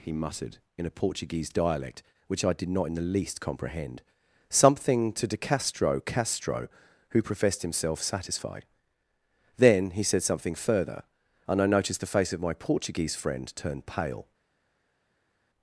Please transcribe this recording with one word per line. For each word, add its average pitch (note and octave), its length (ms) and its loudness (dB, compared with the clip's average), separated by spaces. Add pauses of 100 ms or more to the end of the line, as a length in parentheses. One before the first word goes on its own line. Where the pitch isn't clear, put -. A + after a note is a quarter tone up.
He E2 100 -8
muttered, D#2 460 -6 (200)
in E2+ 80 -6
a E2 120 -6
Portuguese E2 520 -2
dialect D#2 520 0 (260)
which F#2+ 160 -2
I F2+ 100 4
did F2 160 -4
not F#2 180 0
in E2 60 -4
the E2+ 80 -2
least F2+ 380 -2
comprehend, C2 640 -6 (460)
something B2+ 680 6
to - 140 -2
De A2 80 -2
Castro D#2+ 640 0
Castro - 680 -4 (420)
who A2+ 120 4
professed - 400 0
himself E2 400 -2
satisfied. - 640 -6 (920)
Then G2 340 8
he G2+ 120 -2
said F#2+ 200 2
something E2+ 320 -2
further, F#2 480 0 (440)
and G2 140 2
I G2 40 6
noticed G2 340 2
the - 140 -8
face G2 200 2
of E2+ 80 -6
my E2+ 120 -2
Portuguese - 600 -2
friend C2 400 -6
turn C#2+ 260 -6
pale. C#2 460 -6 (1400)